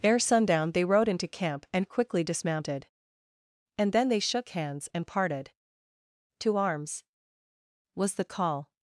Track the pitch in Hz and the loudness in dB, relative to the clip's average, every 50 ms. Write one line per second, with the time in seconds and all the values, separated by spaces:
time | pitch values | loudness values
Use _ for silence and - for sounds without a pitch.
0 | - 208 233 240 - - 240 226 226 196 170 160 156 165 165 180 180 175 196 208 | 4 4 4 4 4 4 4 4 4 4 2 2 2 0 0 0 2 4 4 4
1 | 226 214 180 175 - 165 - - 185 160 143 139 - _ - 185 190 _ - - | 4 4 0 -2 -4 -8 -6 -4 -4 -4 -4 -6 -8 _ -2 -2 -2 _ 0 -2
2 | 240 _ - 175 165 - 165 - - 170 160 156 151 - 143 139 - _ _ _ | -2 _ 0 0 0 0 -4 -2 -2 -2 -2 -2 -4 -4 -6 -8 -8 _ _ _
3 | _ _ _ _ _ _ _ _ _ _ _ _ _ _ _ - 208 202 196 226 | _ _ _ _ _ _ _ _ _ _ _ _ _ _ _ 0 0 2 4 2
4 | 254 262 226 208 - - - 240 240 - - 180 156 143 143 143 - - - 170 | 2 4 2 0 0 -2 -2 -4 -6 -4 -6 -6 -4 -4 -6 -8 -10 -6 -6 -6
5 | 165 - - 202 190 170 147 135 135 - _ _ _ _ _ _ _ _ _ _ | -6 -2 -2 -2 0 0 -2 -6 -8 -12 _ _ _ _ _ _ _ _ _ _
6 | _ _ _ _ _ _ _ _ - 226 208 202 196 190 160 147 151 156 - - | _ _ _ _ _ _ _ _ -2 0 2 2 0 0 -2 -2 -6 -8 -10 -14
7 | _ _ _ _ _ _ _ _ _ _ _ _ _ _ _ _ _ _ _ - | _ _ _ _ _ _ _ _ _ _ _ _ _ _ _ _ _ _ _ -2
8 | 190 202 - - 185 _ - - 185 165 147 139 143 _ _ _ | -2 -2 0 -4 -6 _ -2 -2 0 0 0 -4 -6 _ _ _